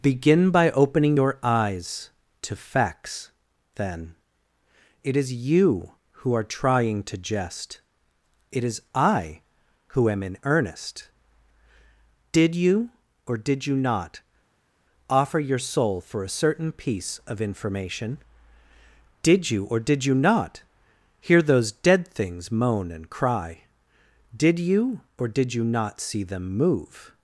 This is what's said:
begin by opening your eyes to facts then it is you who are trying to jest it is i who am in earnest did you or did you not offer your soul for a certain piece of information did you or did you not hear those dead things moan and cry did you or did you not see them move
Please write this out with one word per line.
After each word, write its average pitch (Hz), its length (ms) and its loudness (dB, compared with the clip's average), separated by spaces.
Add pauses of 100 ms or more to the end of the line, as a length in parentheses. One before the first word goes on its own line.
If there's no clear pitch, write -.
begin 151 480 4
by 170 220 4
opening 147 440 4
your 135 320 2
eyes 107 680 -2 (320)
to - 120 -10
facts - 760 -4 (440)
then 85 400 -8 (880)
it 135 140 -2
is 131 160 -2
you 123 600 2 (280)
who 123 140 0
are 110 80 0
trying 117 600 0
to - 120 -10
jest 92 640 -8 (680)
it 123 120 -4
is 117 200 -6 (100)
i 127 480 0 (480)
who 117 220 2
am 98 120 -2
in 95 200 -8
earnest 139 680 -4 (1200)
did 165 240 4
you 190 360 2 (360)
or 120 120 -4
did 135 260 -2
you 139 100 -2
not 117 460 -4 (880)
offer 139 300 2
your 135 180 -2
soul 110 420 0
for 98 240 -8
a 95 100 -8
certain 160 380 -2
piece - 540 -6
of 110 160 -8
information 101 800 -6 (1000)
did 175 280 4
you 101 160 -2
or 117 120 -2
did 135 280 0
you 135 80 2
not 143 480 0 (580)
hear 170 220 6
those 127 280 4
dead 180 380 2
things 87 420 -8
moan 113 400 0
and 80 200 -14
cry 98 540 -4 (680)
did 160 240 2
you 202 440 0 (160)
or 123 100 -4
did 127 240 0
you 117 120 -2
not 113 360 -2
see 101 240 -6
them 92 320 -8
move 135 680 -2